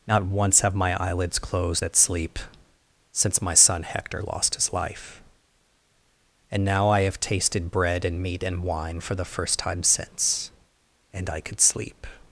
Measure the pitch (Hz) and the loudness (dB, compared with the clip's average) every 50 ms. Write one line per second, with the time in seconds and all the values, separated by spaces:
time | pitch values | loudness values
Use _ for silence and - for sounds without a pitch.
0 | _ - 107 107 98 92 98 101 101 98 - - - 101 92 101 92 90 90 90 | _ 4 2 4 4 2 2 2 4 6 6 6 6 4 2 2 0 0 0 0
1 | 87 92 87 90 90 87 - - - - - 90 90 87 87 - - 85 - - | -2 -2 0 0 -2 0 -2 -4 -4 -2 -2 0 0 0 0 -2 -2 2 4 4
2 | - - 92 85 82 80 - - - - - - - _ _ _ _ _ _ _ | 4 4 2 -4 -4 -4 -8 -10 -12 -12 -18 -20 -20 _ _ _ _ _ _ _
3 | _ _ - - - 104 - - 98 90 82 - - - 92 85 - - - - | _ _ -4 0 0 2 2 0 -2 4 6 6 6 6 4 -2 -6 -6 -6 -6
4 | - - - - - - - - - - - - - - - 92 85 82 - - | -6 -6 -8 -8 -6 -6 -4 -2 -2 -2 0 -2 -2 -2 0 -2 -4 -4 -8 -12
5 | - - - - - - _ _ _ _ _ _ _ _ _ _ _ _ _ _ | -16 -16 -18 -20 -20 -20 _ _ _ _ _ _ _ _ _ _ _ _ _ _
6 | _ _ _ _ _ _ _ _ _ _ 107 104 98 98 98 95 101 104 104 101 | _ _ _ _ _ _ _ _ _ _ -2 0 2 2 2 4 4 4 4 4
7 | 98 95 - - - - 104 95 - - - 101 85 85 - 95 90 87 87 90 | 2 2 0 -4 -2 -2 0 0 0 0 -2 -2 -4 -2 0 0 2 2 0 0
8 | 90 90 85 90 92 92 90 90 92 92 90 87 90 90 82 78 80 80 82 82 | 0 -2 -2 -2 -4 -4 -4 -4 -4 -4 -4 -4 -2 -2 -4 -4 -4 -6 -8 -8
9 | - - 101 92 90 - - - 85 - - - - 87 90 90 85 - - - | -6 -6 -4 -4 -4 -6 -4 -6 -2 -2 -2 -2 -2 -4 -4 0 2 2 2 2
10 | - - - - - - - - - - - _ _ _ _ _ _ _ _ _ | -2 -12 -6 -2 -2 -2 -2 -2 -6 -12 -16 _ _ _ _ _ _ _ _ _
11 | _ _ - 92 92 92 80 80 - - 107 - - - - - - - - _ | _ _ -10 -8 -6 -6 -6 -6 -8 -10 0 2 2 2 2 0 -8 -8 -10 _
12 | - - - - - - | -16 -16 -16 -18 -20 -20